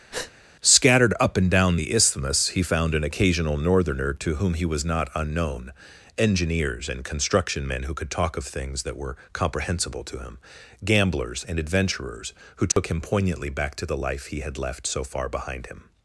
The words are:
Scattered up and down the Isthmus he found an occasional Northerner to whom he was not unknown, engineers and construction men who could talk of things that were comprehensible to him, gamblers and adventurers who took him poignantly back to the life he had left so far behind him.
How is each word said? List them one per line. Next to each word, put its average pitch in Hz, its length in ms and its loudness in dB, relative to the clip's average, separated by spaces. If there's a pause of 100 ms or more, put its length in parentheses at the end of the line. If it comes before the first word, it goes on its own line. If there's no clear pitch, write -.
(600)
Scattered 123 600 6
up 123 160 2
and 92 120 4
down 92 280 6
the 80 200 0
Isthmus 71 560 2
he 92 120 0
found 80 320 2
an 76 100 0
occasional 78 540 2
Northerner 73 560 2
to 78 220 -4
whom 87 180 0
he 80 100 -2
was 78 220 -2
not 82 280 -2
unknown, 76 600 -4 (440)
engineers 82 680 0
and 64 160 -6
construction 73 640 0
men 65 140 -4
who 71 120 -6
could 71 160 -8
talk 87 280 -2
of 69 80 -6
things 67 380 -6
that 64 120 -8
were 67 220 -8 (160)
comprehensible 85 720 -2
to - 160 -10
him, 60 180 -12 (440)
gamblers 85 600 2
and 82 160 -4
adventurers 78 800 -2 (220)
who 101 100 2
took - 240 0
him 82 100 0
poignantly 92 480 0
back 71 240 -4
to - 140 -8
the 76 100 -2
life 67 300 -4
he 73 140 -6
had 69 180 -8
left 65 260 -6
so - 180 -4
far 65 240 -6
behind 65 400 -8
him. - 200 -16 (200)